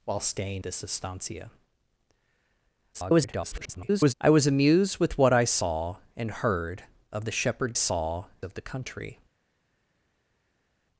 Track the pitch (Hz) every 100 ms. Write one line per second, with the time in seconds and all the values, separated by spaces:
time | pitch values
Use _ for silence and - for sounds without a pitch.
0 | - 101 - - 98 95 92 - 101 -
1 | 95 92 - 85 98 _ _ _ _ _
2 | _ _ _ _ _ _ _ _ _ -
3 | 90 170 135 95 85 - - - 90 202
4 | 147 - 147 156 139 139 143 170 196 -
5 | 165 - 131 123 120 - 87 78 85 90
6 | _ - 117 101 120 90 85 98 - _
7 | _ 107 110 - 123 - 127 117 - 87
8 | 80 85 92 _ 98 - - 135 131 -
9 | 104 - _ _ _ _ _ _ _ _
10 | _ _ _ _ _ _ _ _ _